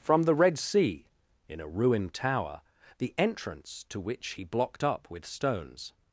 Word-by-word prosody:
from 155 +1 +5
the 165 0 +6
Red 170 0 +6
Sea, 130 - +2 0.4
in 80 +1 -11
a 75 - -10
ruined 105 +1 +2
tower, 130 -1 -2 0.4
the 125 - -4
entrance 215 +5 -2
to - - -7
which - - -6
he 95 - -9
blocked 115 +9 -2
up 145 -10 -1
with 85 -2 -12
stones. 85 - -4
125 Hz, 165 wpm, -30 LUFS, -, 0.4 s, the